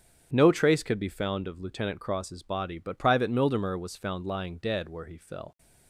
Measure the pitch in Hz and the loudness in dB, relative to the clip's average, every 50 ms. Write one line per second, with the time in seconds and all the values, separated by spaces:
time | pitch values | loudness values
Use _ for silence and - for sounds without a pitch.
0 | _ _ _ _ _ _ - 123 147 170 165 - - 151 156 151 - - 113 101 | _ _ _ _ _ _ 4 8 8 8 8 8 4 4 4 4 2 -2 -2 -2
1 | 101 95 - - 101 98 98 98 95 95 85 87 92 92 - - 110 101 87 - | -2 -6 -4 -4 -2 -2 -2 -2 -4 -6 -8 -8 -10 -10 -6 -4 -4 -4 -4 -6
2 | - - 98 95 92 - 92 87 - - 95 95 95 87 85 82 - 90 85 _ | -4 -4 -4 -4 -4 -8 -12 -14 -8 -4 -4 -4 -4 -4 -8 -10 -10 -10 -10 _
3 | - 127 127 127 123 107 120 123 135 143 131 113 98 95 92 90 87 90 - - | 2 4 4 4 2 2 2 2 2 2 2 0 0 -2 -2 -4 -6 -8 -10 -8
4 | - 98 92 92 90 95 95 95 92 87 85 82 - 113 110 98 85 82 82 82 | -6 -6 -6 -4 -4 -6 -4 -4 -6 -8 -8 -6 -4 -4 -2 -2 -4 -6 -12 -12
5 | 80 80 85 80 - _ - - - - _ _ _ _ _ _ _ | -12 -14 -16 -18 -16 _ -12 -12 -12 -14 _ _ _ _ _ _ _